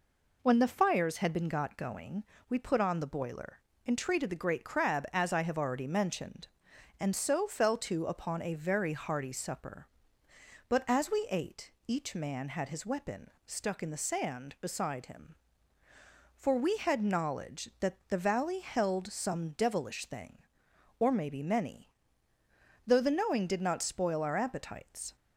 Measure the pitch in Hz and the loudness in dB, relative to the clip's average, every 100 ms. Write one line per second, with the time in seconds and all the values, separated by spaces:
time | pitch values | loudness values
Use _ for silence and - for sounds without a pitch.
0 | _ _ _ _ 254 233 247 - 392 254 | _ _ _ _ 6 8 6 4 4 6
1 | 165 - 190 160 165 151 147 - 139 95 | 2 2 0 2 0 0 -2 -4 -8 -6
2 | 90 180 - - _ 247 - 254 190 170 | -6 -8 -8 -20 _ -2 2 2 4 0
3 | 147 151 123 113 - - _ _ - 247 | -2 -4 -4 -6 -12 -16 _ _ -2 -2
4 | - 359 240 175 180 160 - 302 294 147 | 0 0 0 -2 0 -2 -2 0 2 0
5 | 135 185 180 170 165 160 143 127 131 190 | 0 -2 0 0 0 0 -2 -2 -2 0
6 | 185 - - - - _ _ - - _ | 0 -2 -10 -12 -20 _ _ -20 -20 _
7 | 196 190 - 302 415 - 220 226 - 165 | -2 0 2 2 0 2 2 2 -2 -2
8 | 160 175 - 165 175 156 160 202 175 151 | -2 -4 -4 -4 -4 -4 0 0 0 -4
9 | - 151 135 139 - 131 - - - _ | -4 -4 -4 -8 -8 -8 -10 -14 -20 _
10 | _ _ _ - - - _ - - 254 | _ _ _ -20 -20 -20 _ 0 4 2
11 | 302 427 427 175 - - - _ - 262 | 4 0 0 -2 -2 -10 -20 _ -4 -4
12 | - 185 147 131 139 147 139 151 208 277 | -2 -6 -4 -4 -6 -6 -6 -6 -4 -4
13 | - 98 - _ - - 214 190 165 147 | -4 -10 -12 _ -12 -6 -4 -4 -6 -4
14 | - 359 214 123 135 - 175 - 170 131 | -2 -2 -2 -4 -10 -8 -8 -2 -2 -2
15 | - - 151 - _ _ _ _ _ - | -10 -18 -18 -20 _ _ _ _ _ -20
16 | - - - _ 277 262 302 427 - 269 | -20 -20 -20 _ 2 4 2 0 0 2
17 | 208 180 156 123 - 143 - _ 190 185 | 2 2 0 -4 -8 -10 -12 _ -2 -2
18 | _ 185 196 220 311 370 - 247 196 185 | _ 0 2 2 0 -4 -2 2 2 0
19 | 190 - - 170 165 147 226 202 113 - | -4 -4 -4 -2 -4 0 2 2 -4 -8
20 | - 123 85 - _ _ _ _ _ _ | -10 -10 -12 -18 _ _ _ _ _ _
21 | 240 240 147 139 151 226 151 - - _ | 4 4 0 -4 0 0 0 -8 -20 _
22 | _ _ _ _ _ _ _ _ - 247 | _ _ _ _ _ _ _ _ 4 6
23 | 262 302 453 254 185 190 185 165 - - | 6 2 2 2 0 0 0 0 -2 0
24 | 180 160 151 160 247 165 - 104 - - | 0 2 0 0 0 -4 -10 -14 -14 -12
25 | - _ _ | -12 _ _